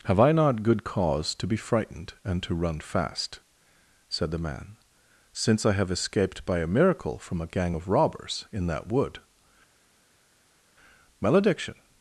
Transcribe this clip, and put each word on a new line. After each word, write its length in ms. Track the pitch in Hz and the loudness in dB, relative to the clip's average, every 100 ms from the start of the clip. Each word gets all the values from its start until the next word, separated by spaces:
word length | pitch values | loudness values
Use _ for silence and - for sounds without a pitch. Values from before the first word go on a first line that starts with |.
"Have 140 | - 95 | 2 6
I 120 | 131 | 6
not 320 | 160 151 113 | 6 4 2
good 200 | 107 110 | 2 2
cause 520 | - - 85 73 80 | 0 0 2 0 -2
to 100 | - | -6
be 100 | 90 | -4
frightened 600 | - - 117 - 73 82 - | -4 0 0 0 -10 -14 -10
and 180 | 98 87 | -4 -4
to 120 | - | -2
run 240 | 85 85 78 | -2 -2 -4
fast," 600 | - 95 82 - - - _ _ _ _ _ _ _ | -4 -2 -2 -6 -8 -10 _ _ _ _ _ _ _
said 240 | - 82 | -4 -2
the 140 | 82 | -2
man, 320 | 80 62 95 107 _ _ _ _ _ | -4 -8 -14 -20 _ _ _ _ _
"since 320 | - - 110 | -4 2 4
I 80 | 113 | 4
have 180 | 98 92 | 2 0
escaped 540 | 87 - 110 95 - | -2 -2 2 0 0
by 160 | - 90 | -2 -2
a 100 | 82 | 2
miracle 480 | 107 185 165 - 58 | 4 4 2 -6 -8
from 220 | - 87 | -6 -6
a 100 | 82 | -4
gang 240 | 95 87 | -2 -2
of 160 | 82 92 | -2 0
robbers 560 | 113 143 - - - - | 2 2 -2 -10 -10 -8
in 140 | 101 87 | -4 -2
that 260 | 76 - | -4 -2
wood?" 300 | 123 80 - _ _ _ _ _ _ _ _ _ _ _ _ _ _ _ _ - _ _ _ | -2 -2 -6 _ _ _ _ _ _ _ _ _ _ _ _ _ _ _ _ -20 _ _ _
"Malediction! 540 | 98 180 202 - - - _ _ | 2 4 2 0 -6 -12 _ _